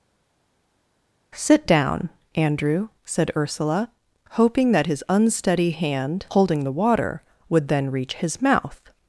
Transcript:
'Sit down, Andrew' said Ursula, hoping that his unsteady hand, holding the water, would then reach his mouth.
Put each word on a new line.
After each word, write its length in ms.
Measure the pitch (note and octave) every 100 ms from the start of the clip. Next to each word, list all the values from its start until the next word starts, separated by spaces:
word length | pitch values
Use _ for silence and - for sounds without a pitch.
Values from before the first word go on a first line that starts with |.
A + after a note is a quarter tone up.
| _ _ _ _ _ _ _ _ _ _ _ _ _ -
'Sit 320 | - D4+ -
down, 440 | D#3+ C3+ D#2 F3 _ _ -
Andrew' 540 | D#3 D3 D3 D#3+ A3 _ -
said 260 | - D#3+ D#3+
Ursula, 520 | D3 - D3+ E3+ A#3 _ _ _ _
hoping 400 | - A#3 A#3 B3+
that 160 | F#3 D#3
his 180 | D3 -
unsteady 640 | G3 A3+ - - F3 F3
hand, 560 | D#3 D#3 C3+ C3+ F3+ -
holding 320 | G3+ F#3+ D3+
the 80 | C3+
water, 500 | C#3 A3 A3 G2+ D#3 _ _ _
would 200 | E3 C#3+
then 240 | D3 C3+
reach 220 | C3 B2+
his 280 | - E3 -
mouth. 480 | C4+ C4 - - _ _